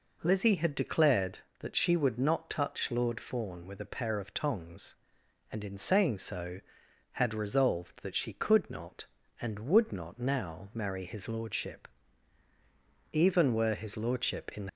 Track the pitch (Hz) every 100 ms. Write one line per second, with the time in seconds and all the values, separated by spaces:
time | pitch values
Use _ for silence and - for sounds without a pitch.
0 | _ _ 170 185 233 170 160 139 - -
1 | 151 110 92 - _ _ 127 - - 170
2 | 139 110 139 160 - - 143 - - 120
3 | 120 117 - 123 104 90 90 98 104 -
4 | 117 104 95 - 147 104 82 87 - -
5 | _ _ _ _ _ 110 101 98 - 196
6 | 175 101 - 92 87 92 _ - _ _
7 | _ - 123 110 104 131 131 87 87 -
8 | 98 - - - - 214 - 90 85 -
9 | - _ _ - 117 101 117 202 233 95
10 | 85 98 127 139 90 82 101 113 101 95
11 | 90 104 107 113 113 - - - - _
12 | _ _ _ _ _ _ _ _ _ _
13 | _ 151 180 180 143 113 113 107 107 -
14 | 113 127 - 175 - - 98